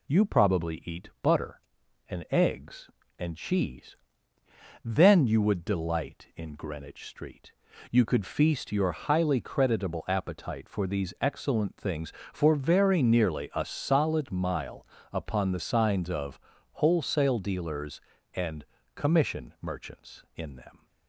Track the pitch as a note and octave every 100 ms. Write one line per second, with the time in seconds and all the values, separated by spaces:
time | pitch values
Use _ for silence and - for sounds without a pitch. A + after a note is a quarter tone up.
0 | - D#3 G#3+ B2+ G2+ F#2 E2 E2 - E2+
1 | - _ D3 E3 - - _ _ _ _
2 | _ F2+ D#2+ D#3+ E3 - D2 - - _
3 | _ _ F2 D#2+ - F#3 E2+ B1+ - -
4 | _ _ _ _ _ _ - - A#2 A2
5 | F#3+ G3 B2 A2 G#2 F#2 E2 F2+ E2 E2
6 | C#2+ - - - D#2+ D2 D#2 D2 C#2+ -
7 | - - D2 - - _ _ - - A#2+
8 | A2+ B2 F#2+ - D#3 D3 - G#2 F#2 -
9 | - D#3 D#3 C3+ - - C3 A2 F#2 D#2+
10 | - F#2+ - D#2+ - C#2+ - - F#2+ G2
11 | F#2 - C#3+ - - A2+ G#2 - G#2 D#2+
12 | E2 - - - D3+ D3+ C3+ F3+ G3 F#3
13 | B2 A#2 G2+ D2+ D2 D#2 D2+ - - C3+
14 | D#3 D#3+ C3+ F#2 F#2 E2+ C2+ - _ -
15 | - G2 - G#2+ F#2+ F#2 - A#2 A2 G2
16 | F2 D#2+ C#2+ - _ _ _ - D#3 F3
17 | - - C#3 A#2+ G2 F#2 E2 D2 D2 -
18 | _ _ _ - E2+ D#2 - _ _ -
19 | D3 E3+ C#3 D2+ B1 _ E2+ D2 - -
20 | - - _ - D#2 C2+ - - _ _